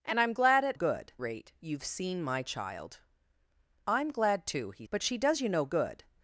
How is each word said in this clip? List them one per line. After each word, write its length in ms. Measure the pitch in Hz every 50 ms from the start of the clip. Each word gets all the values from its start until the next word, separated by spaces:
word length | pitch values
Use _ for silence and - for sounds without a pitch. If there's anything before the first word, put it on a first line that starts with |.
| _
And 160 | - 220 233
I'm 140 | 233 233 220
glad 300 | - 247 262 262 269 269
at 140 | 277
good 400 | 262 - 175 156 113 76 - - _
rate 360 | - 127 117 113 110 - - _ _
you've 220 | - 160 147 139
seen 400 | - - - - 185 185 185 180
my 220 | 165 135 131 131 127
child." 560 | - - 120 101 95 98 85 76 - - - _ _ _ _ _ _ _ _ _ _ _ _ _ _ _ _ _
"I'm 280 | - 214 254 294 311
glad 340 | - 233 220 208 202 190 -
too," 240 | - - 143 117 98
he; 160 | - - 113 -
"but 120 | - 202
she 160 | - - 247
does 220 | 226 254 285 320 277
you 80 | 262
no 160 | 214 180 160 143
good." 400 | 139 170 160 127 - - - - _ _ _